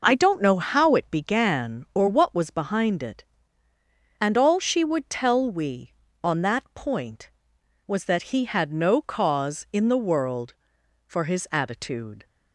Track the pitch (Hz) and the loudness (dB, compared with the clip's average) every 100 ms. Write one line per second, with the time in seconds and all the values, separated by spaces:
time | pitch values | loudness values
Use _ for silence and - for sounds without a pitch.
0 | 202 254 381 392 196 185 - 277 320 240 | 4 4 4 4 2 2 0 2 4 4
1 | - 160 147 214 226 139 117 117 - 196 | 0 -8 -2 0 0 0 -4 -8 -6 0
2 | 196 220 349 175 160 - 147 214 226 180 | 2 2 2 0 -4 -4 -4 -2 -2 -2
3 | 120 - _ _ _ _ _ _ _ _ | -8 -14 _ _ _ _ _ _ _ _
4 | _ _ 214 220 285 359 - 339 320 320 | _ _ 0 4 4 4 0 0 0 -2
5 | - - 254 247 262 170 147 131 120 _ | -4 -2 0 2 0 -2 -4 -6 -14 _
6 | _ _ 175 165 190 247 _ - 294 226 | _ _ -2 0 0 -2 _ -10 -4 -4
7 | 120 110 - _ _ _ _ _ - 196 | -6 -14 -20 _ _ _ _ _ -6 -4
8 | - 175 - 262 247 202 151 156 165 262 | 0 -2 0 -4 0 -2 -2 0 2 2
9 | - - 180 143 139 151 - 208 226 254 | 0 0 0 2 -2 -6 -6 0 2 0
10 | 208 156 131 123 120 _ _ _ _ _ | 2 0 0 -4 -8 _ _ _ _ _
11 | _ 175 160 180 - 156 127 120 - 123 | _ -4 -2 -4 -2 -4 -4 -8 -8 -8
12 | 110 107 - _ _ | -8 -16 -20 _ _